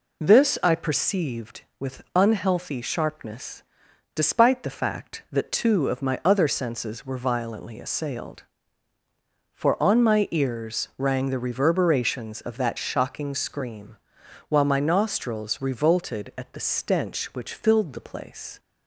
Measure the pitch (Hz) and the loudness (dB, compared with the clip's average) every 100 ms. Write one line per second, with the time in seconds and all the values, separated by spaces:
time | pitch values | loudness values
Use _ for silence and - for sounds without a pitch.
0 | _ _ 156 233 294 - 175 165 - 143 | _ _ 8 8 8 2 2 2 0 -2
1 | - 190 156 117 107 - _ _ 135 - | -2 -2 -2 -4 -10 -16 _ _ -8 -8
2 | - 180 202 220 190 180 - 127 - - | -2 4 4 4 2 0 -2 -6 -4 -2
3 | 156 - 110 110 - - _ _ _ _ | -2 -2 -12 -10 -12 -16 _ _ _ _
4 | _ - 156 - 240 262 - - 117 95 | _ -4 -2 4 4 4 -6 -4 -4 -4
5 | - - _ 135 - - 233 202 127 123 | -12 -18 _ -4 -2 -2 2 2 2 0
6 | 135 131 175 196 147 - 123 117 113 120 | -2 0 2 4 2 0 -4 -4 -6 -8
7 | 135 127 123 120 117 110 104 110 - - | -8 -4 0 -2 -4 -8 -10 -10 -8 -6
8 | 151 123 73 - _ _ _ _ _ _ | -4 -6 -8 -14 _ _ _ _ _ _
9 | _ _ _ _ _ _ 143 - 160 233 | _ _ _ _ _ _ 0 2 2 4
10 | 226 214 208 165 135 117 113 - - - | 4 4 2 0 0 -2 -6 -8 -8 -4
11 | 135 131 135 127 123 120 147 170 175 139 | 0 0 0 -2 -4 0 0 2 2 2
12 | 117 - 110 110 120 117 123 - - 143 | 0 -6 -10 -10 -10 -2 -2 -2 -4 0
13 | 131 - 143 139 - - 127 107 104 113 | 0 -2 -6 -4 -6 -6 -6 -8 -14 -20
14 | _ _ - - _ 147 143 139 147 180 | _ _ -20 -20 _ 2 4 2 2 2
15 | 220 - - 110 107 - 135 117 151 180 | 0 -4 -6 -6 -6 -4 -4 2 2 2
16 | - 107 98 - 123 - - - - 180 | 0 -8 -8 -10 -12 -8 -6 -6 0 0
17 | 107 - - 127 117 - 220 220 175 117 | 0 -6 -8 -8 -10 -2 2 2 0 -8
18 | - - - - - - _ _ | -10 -12 -12 -16 -16 -18 _ _